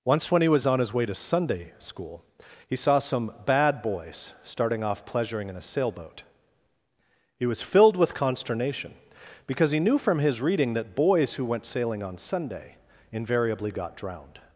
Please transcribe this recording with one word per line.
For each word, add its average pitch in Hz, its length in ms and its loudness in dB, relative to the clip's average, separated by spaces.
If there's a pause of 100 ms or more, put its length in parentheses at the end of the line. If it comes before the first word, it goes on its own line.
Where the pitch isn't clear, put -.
Once, 143 280 2
when 175 100 4
he 165 80 4
was 147 160 4
on 131 140 4
his 110 140 0
way 120 120 2
to 101 80 -6
Sunday 104 640 -2
school, - 480 -14 (400)
he 131 120 -4
saw 143 220 4
some 120 340 -2 (120)
bad 139 380 2
boys 85 500 -6 (120)
starting 113 380 -2
off 104 220 -4
pleasuring 110 440 -4
in 92 80 -10
a 87 40 -10
sailboat. 101 640 -6 (1120)
He 123 100 -2
was 117 140 -2
filled 208 360 6
with 175 180 2
consternation, 127 800 -4 (500)
because 143 260 2
he 156 80 2
knew 233 200 2
from 175 200 2
his 143 220 2
reading 143 340 2
that 107 200 -4
boys 160 400 4
who 135 100 -4
went 117 200 -4
sailing 117 380 -2
on 92 140 -8
Sunday 123 600 -8 (340)
invariably 113 600 0
got 90 260 -8
drowned. 80 440 -12 (140)